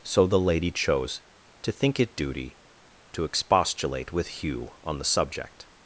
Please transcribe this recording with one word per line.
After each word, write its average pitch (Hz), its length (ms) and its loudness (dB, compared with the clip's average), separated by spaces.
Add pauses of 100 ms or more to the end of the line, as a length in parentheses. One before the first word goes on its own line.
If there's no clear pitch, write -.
So 95 240 4
the 98 120 4
lady 87 320 2
chose 67 500 -2 (400)
to 113 100 -2
think 139 280 0
it 120 160 0
duty 65 420 -6 (560)
to 87 100 -2
expostulate 73 880 0
with 85 160 0
Hugh 62 460 -6 (100)
on 78 140 -4
the 69 60 -6
subject. - 640 -2 (180)